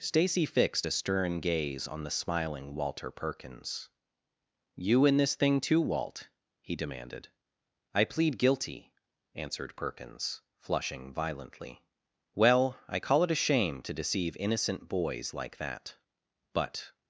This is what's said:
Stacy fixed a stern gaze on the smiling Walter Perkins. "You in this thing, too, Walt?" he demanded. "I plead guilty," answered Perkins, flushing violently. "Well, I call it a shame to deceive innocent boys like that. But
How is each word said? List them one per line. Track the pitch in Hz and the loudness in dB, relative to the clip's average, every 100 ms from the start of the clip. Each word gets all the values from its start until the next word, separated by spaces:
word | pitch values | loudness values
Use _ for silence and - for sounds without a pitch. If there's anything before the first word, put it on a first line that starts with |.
Stacy | - 156 180 - 139 | 2 2 2 2 2
fixed | - 104 - 80 | 4 2 2 -2
a | |
stern | - - 95 90 85 | -2 0 2 2 0
gaze | 85 82 73 67 | 2 0 0 -4
on | 67 78 | -6 -6
the | 76 | -4
smiling | - - 85 80 71 69 71 | -4 -2 -2 -2 -4 -6 -4
Walter | 71 - 65 | -4 -4 -10
Perkins. | - 80 - 67 60 - - - _ _ _ _ _ _ _ _ - | -6 -6 -6 -12 -12 -10 -12 -12 _ _ _ _ _ _ _ _ -6
"You | 92 123 143 | 2 6 6
in | 139 | 6
this | 139 | 2
thing, | - 139 139 | 2 2 2
too, | - 160 | 2 2
Walt?" | 143 73 50 - - _ _ _ | 2 -2 -4 -10 -20 _ _ _
he | - 78 | -8 -4
demanded. | 78 64 62 60 - _ _ _ _ _ _ 98 | -4 -6 -10 -12 -14 _ _ _ _ _ _ 0
"I | |
plead | 110 - 165 117 | 0 2 2 4
guilty," | 123 135 - 64 - _ _ _ _ | 4 4 -2 -10 -16 _ _ _ _
answered | - 73 - 69 - | -10 -8 -6 -10 -4
Perkins, | 69 - 60 57 - - _ _ | -6 -6 -16 -8 -8 -10 _ _
flushing | - 73 - 65 65 | -2 -2 -2 -8 -8
violently. | 76 80 69 67 - 64 62 _ _ _ _ _ | -4 -4 -4 -10 -12 -14 -14 _ _ _ _ _
"Well, | - 113 123 131 123 - | 4 6 6 2 -2 -6
I | 92 | -6
call | - 147 | 4 4
it | 170 | 4
a | 160 | 2
shame | - 135 90 67 | 2 4 2 -2
to | - | -6
deceive | 76 80 101 85 73 | -6 -2 0 -2 -2
innocent | 101 113 - 95 - | -2 0 -2 -4 -2
boys | 95 80 60 60 | -2 0 -2 -6
like | 71 62 - | -8 -8 -8
that. | 71 60 - - _ _ _ _ _ | -8 -8 -12 -18 _ _ _ _ _
But | 87 71 - - _ | -2 -2 -6 -14 _